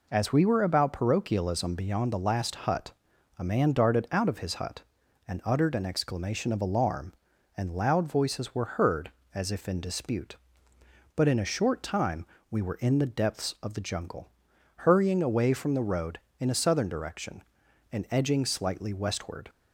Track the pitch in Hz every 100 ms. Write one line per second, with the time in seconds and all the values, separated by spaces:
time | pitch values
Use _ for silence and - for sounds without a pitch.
0 | _ 113 104 139 190 226 196 156 143 -
1 | 120 170 - 104 87 85 90 87 95 104
2 | 120 95 98 117 123 - - - - _
3 | _ _ _ - 90 113 151 135 113 117
4 | 113 175 220 113 - - - - _ _
5 | _ _ - 92 - 135 160 120 95 90
6 | - 90 92 107 123 110 98 104 123 69
7 | 92 - _ _ _ - 92 87 117 170
8 | 160 143 139 - 123 123 117 - 160 80
9 | 82 _ _ 98 92 101 - 92 90 -
10 | - 107 - - _ _ _ _ - _
11 | _ - 151 120 98 - 233 247 - 202
12 | 117 80 - - _ 110 92 - 123 143
13 | 139 - 110 - - - 104 107 98 85
14 | 87 - - _ _ _ _ - - 185
15 | 196 185 147 113 123 131 147 135 110 90
16 | 82 - _ _ 127 120 170 160 98 82
17 | 78 - - - _ _ _ _ _ 110
18 | 90 127 135 139 123 - 95 90 104 98
19 | 101 - - - - _ _